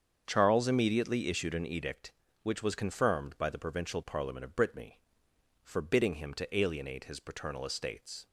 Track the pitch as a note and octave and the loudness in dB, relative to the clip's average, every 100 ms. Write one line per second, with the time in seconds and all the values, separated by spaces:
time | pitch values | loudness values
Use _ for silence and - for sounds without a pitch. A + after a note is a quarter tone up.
0 | _ _ - G#2+ G2+ A2+ B2 B2+ A2 A2+ | _ _ -2 6 6 6 4 4 4 2
1 | A#2 A#2+ E2 - E2 E2 E2+ E2 D2 - | 0 -2 -2 -2 -2 -2 -2 -4 -6 -8
2 | - _ _ _ A2 A2 G#2+ - G2+ - | -16 _ _ _ -4 0 -2 -2 -4 2
3 | B2 D#2+ C#2+ - D#2 D2 E2 F2 E2+ F2+ | 4 4 -2 -4 -4 -2 -4 -4 -4 -6
4 | - D#2 C2+ C2 C2 - A2+ - A1+ _ | -4 -4 -4 -6 -6 0 0 0 -16 _
5 | _ _ _ _ _ _ - F#2 D#2 B2 | _ _ _ _ _ _ -6 -6 2 4
6 | A#2 D2+ D2 - - - F#2+ D2+ C2+ C2 | 4 0 -6 -6 -2 2 0 0 -6 -10
7 | - D2 - - D#2 C2+ C2+ - C2 G#1+ | -10 -12 -10 -8 -6 -6 -6 -4 -6 -8
8 | - - - | -14 -14 -14